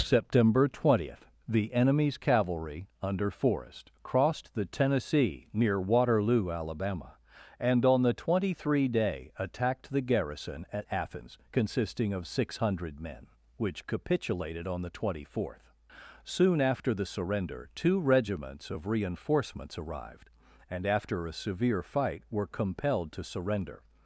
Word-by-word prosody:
September 125 +1 +5
twentieth, 130 - +1 0.2
the 110 +1 +1
enemy's 135 +3 +4
cavalry, 90 - 0
under 100 +1 -1
Forrest, - - -2
crossed 145 +5 +1
the 105 -3 -1
Tennessee 135 - +1
near 105 -3 +3
Waterloo, 115 -1 +3
Alabama, 85 +1 -5 0.4
and 125 0 +3
on 130 0 +7
the 120 -1 +4
twenty 185 +5 +1
three 145 -3 +2
day 110 - 0
attacked 130 +2 -3
the 140 0 +1
garrison 105 - -2
at - - -6
Athens, - - -5 0.2
consisting 110 0 0
of 90 -4 -5
six - - -2
hundred 90 -9 -2
men, 80 -4 -12 0.3
which - - -4
capitulated 90 - -3
on 90 -1 -3
the 90 - -6
twenty 85 -6 -5
fourth. - - -7 0.5
Soon 180 -3 +4
after 130 -2 +2
the 100 -2 -3
surrender 90 - -4
two 185 +3 +2
regiments 100 - +1
of - - -8
reinforcements 110 - -1
arrived, - - -10 0.4
and 90 +1 -6
after 100 -4 0
a 80 - -9
severe 100 +2 -1
fight 140 +4 -2
were 105 -3 -2
compelled 95 - -2
to - - -9
surrender. 95 -4 -4
105 Hz, 130 wpm, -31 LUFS, 90-130 Hz, 0.5 s, on